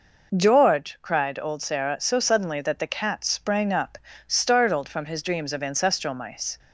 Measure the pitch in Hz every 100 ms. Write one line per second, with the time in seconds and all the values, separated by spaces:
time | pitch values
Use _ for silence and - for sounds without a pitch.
0 | _ _ _ 185 202 262 247 147 - -
1 | - 160 139 127 156 151 - 147 139 143
2 | - 247 240 226 180 147 147 147 - -
3 | 214 175 - - - 208 208 180 131 -
4 | - - _ - - 247 233 151 135 160
5 | 147 160 180 170 143 143 139 143 190 185
6 | 156 127 113 - - - _